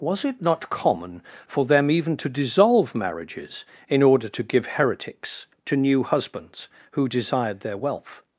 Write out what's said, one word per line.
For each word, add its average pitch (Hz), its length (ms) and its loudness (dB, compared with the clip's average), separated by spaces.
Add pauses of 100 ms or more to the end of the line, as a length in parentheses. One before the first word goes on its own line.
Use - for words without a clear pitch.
Was 185 240 -4
it 262 160 -4
not 165 300 0
common 90 500 -2 (240)
for - 180 -2
them 143 280 4
even 160 260 0
to - 100 -8
dissolve 147 680 2
marriages 85 680 -8 (220)
in 139 140 4
order 131 280 6
to - 120 -8
give 117 240 0
heretics - 800 -4 (200)
to - 100 0
new 135 260 4
husbands - 680 -4 (260)
who 143 140 0
desired 117 520 -2
their 104 180 -6
wealth? 117 460 -8 (160)